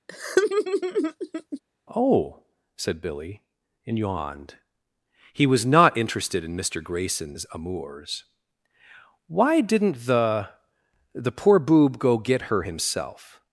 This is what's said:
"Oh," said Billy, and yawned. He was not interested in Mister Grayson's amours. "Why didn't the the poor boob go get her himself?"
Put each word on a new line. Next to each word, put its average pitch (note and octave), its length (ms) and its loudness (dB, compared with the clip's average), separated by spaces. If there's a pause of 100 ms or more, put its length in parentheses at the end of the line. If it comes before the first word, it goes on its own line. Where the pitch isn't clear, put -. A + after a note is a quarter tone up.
(1900)
"Oh," F3 480 0 (340)
said E2 240 -6
Billy, E2 420 -10 (420)
and A2+ 120 -4
yawned. D2+ 580 -6 (800)
He C#3+ 140 2
was B2+ 180 2
not D3+ 320 6
interested G#2+ 460 -4
in E2+ 140 -8
Mister F2+ 240 -6
Grayson's E2 720 -6
amours. D2+ 720 -10 (1040)
"Why C4 320 2
didn't G3 440 0
the A2+ 440 2 (680)
the B2 160 -4
poor G3+ 300 4
boob C#3+ 360 6
go A#2+ 200 2
get A#2+ 340 -2
her G2 140 0
himself?" - 760 -8 (140)